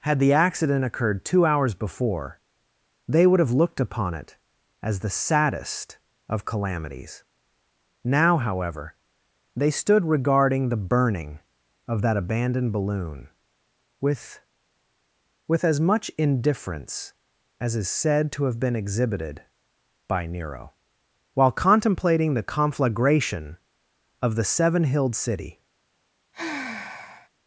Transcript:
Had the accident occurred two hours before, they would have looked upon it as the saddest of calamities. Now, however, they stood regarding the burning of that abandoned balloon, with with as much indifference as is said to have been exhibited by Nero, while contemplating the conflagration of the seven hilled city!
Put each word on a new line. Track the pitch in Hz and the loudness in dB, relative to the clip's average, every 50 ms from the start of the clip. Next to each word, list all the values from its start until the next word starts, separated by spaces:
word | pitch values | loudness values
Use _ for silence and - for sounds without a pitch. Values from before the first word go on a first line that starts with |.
Had | - 151 151 135 | 0 0 2 4
the | 139 135 139 | 4 6 6
accident | 151 170 185 - - 165 139 139 135 131 | 6 4 2 2 0 0 0 2 0 0
occurred | 120 - - 123 107 104 95 - | -2 -2 0 0 0 0 -2 -2
two | - - 185 175 | 2 4 4 4
hours | 156 151 147 139 123 95 | 4 4 2 2 0 -2
before, | - 110 101 - - 127 117 95 82 69 71 - _ _ _ _ _ _ _ _ _ _ _ _ _ _ | -4 -6 -8 -4 -2 -2 -2 -2 -2 -6 -8 -12 _ _ _ _ _ _ _ _ _ _ _ _ _ _
they | - 127 160 180 | 0 2 4 6
would | 185 180 175 | 6 6 4
have | 165 117 | 2 2
looked | 120 131 165 175 _ - | 2 2 2 0 _ -4
upon | 127 - - 120 101 87 85 | -4 -4 -2 -4 -2 -2 -4
it | 76 60 - - _ _ _ _ _ _ _ _ _ | -6 -10 -14 -20 _ _ _ _ _ _ _ _ _
as | - 110 104 92 | -4 -4 -4 -2
the | 98 101 | -4 -4
saddest | - - - - 165 151 151 143 101 69 64 - - - - - - _ _ _ _ _ _ | -4 -4 -2 0 2 2 2 2 -2 -4 -8 -8 -10 -12 -12 -16 -20 _ _ _ _ _ _
of | - 107 107 - | -6 -6 -4 -4
calamities. | - 113 104 101 95 90 85 80 73 71 65 - - - - _ _ _ _ _ _ _ _ _ _ _ _ _ _ _ _ _ | -4 -4 -4 -2 -2 -4 -4 -6 -8 -10 -12 -14 -16 -18 -20 _ _ _ _ _ _ _ _ _ _ _ _ _ _ _ _ _
Now, | 120 135 147 160 175 175 | 0 2 4 4 4 4
however, | 147 117 107 95 92 90 87 76 76 73 78 - _ _ _ _ _ _ _ _ _ _ _ _ | 2 2 0 -2 -2 -2 -4 -6 -8 -12 -12 -16 _ _ _ _ _ _ _ _ _ _ _ _
they | 120 143 151 | 0 0 0
stood | 147 - - - 208 214 175 | 0 0 2 2 2 4 4
regarding | 160 156 143 123 143 135 139 139 135 135 135 135 123 | 2 0 2 2 2 4 4 4 4 2 0 0 0
the | 117 | 0
burning | 110 98 87 123 123 127 120 104 87 76 73 78 76 _ _ _ _ _ _ _ _ _ | -2 0 0 2 2 4 2 0 -2 -4 -8 -12 -14 _ _ _ _ _ _ _ _ _
of | - 117 107 | -4 -2 0
that | 104 117 110 | 2 2 2
abandoned | 101 90 87 110 113 123 123 123 131 123 117 | 0 0 -2 -2 0 0 0 0 0 -2 0
balloon, | 101 104 98 101 101 98 90 80 73 65 62 - _ _ _ _ _ _ _ _ _ _ _ _ _ _ | 0 0 -2 0 -2 -2 -4 -6 -8 -10 -14 -18 _ _ _ _ _ _ _ _ _ _ _ _ _ _
with | 139 139 143 - - - - - _ _ _ _ _ _ _ _ _ _ _ _ _ _ _ _ _ _ _ _ _ | -2 -2 -2 -2 -6 -20 -20 -20 _ _ _ _ _ _ _ _ _ _ _ _ _ _ _ _ _ _ _ _ _
with | - 160 165 - | -2 0 2 2
as | 165 151 143 | 2 2 2
much | 160 175 208 220 - - _ | 2 2 2 0 -2 -6 _
indifference | - 156 147 139 127 117 147 139 - - 95 85 76 62 - - - - - _ _ _ _ _ _ _ _ _ _ | 0 0 2 2 2 2 0 0 0 -6 -8 -8 -8 -8 -10 -12 -12 -12 -14 _ _ _ _ _ _ _ _ _ _
as | 120 120 113 | -6 -4 -2
is | 117 98 - | -2 -4 -4
said | - - - 156 147 147 156 147 | -4 -2 0 0 0 0 0 -2
to | - 143 143 | -2 -2 -2
have | 131 117 117 | -2 -2 -2
been | 131 127 120 | -2 -2 -2
exhibited | 113 98 101 98 110 127 117 104 87 82 76 76 - - _ _ _ _ _ _ _ _ _ _ _ _ | -2 -4 -4 0 0 0 0 0 -4 -4 -8 -8 -12 -18 _ _ _ _ _ _ _ _ _ _ _ _
by | - 101 90 85 | -4 -2 -2 -2
Nero, | 82 87 87 82 76 69 60 58 - _ _ _ _ _ _ _ _ _ _ _ _ _ | -4 -6 -6 -6 -8 -10 -12 -14 -18 _ _ _ _ _ _ _ _ _ _ _ _ _
while | 131 135 131 | 2 2 4
contemplating | - - - 185 208 220 - 226 190 - - 175 165 160 160 156 143 | 2 2 4 4 4 6 4 2 0 2 2 2 2 4 2 2 0
the | 120 - | -2 -2
conflagration | - - 147 151 147 139 - 139 120 107 113 123 139 151 151 127 - 104 82 78 73 80 _ _ _ _ _ _ _ _ _ _ _ _ _ | -2 0 0 0 0 2 0 0 0 2 2 2 4 4 4 2 0 -4 -6 -8 -10 -14 _ _ _ _ _ _ _ _ _ _ _ _ _
of | - 120 107 | -2 0 0
the | 113 104 | 0 0
seven | - - - 165 170 165 180 165 | 0 0 2 2 2 2 2 2
hilled | 135 127 147 135 131 117 | 2 2 2 0 0 -2
city! | - - 123 107 - - 73 - _ _ _ _ _ _ _ _ _ _ _ _ _ _ _ _ - 339 320 302 277 262 247 220 208 - - - - - - - - - _ _ _ _ | -2 -4 -4 -4 -4 -6 -12 -14 _ _ _ _ _ _ _ _ _ _ _ _ _ _ _ _ -10 -10 -8 -8 -8 -10 -10 -12 -12 -14 -16 -16 -18 -18 -20 -20 -20 -20 _ _ _ _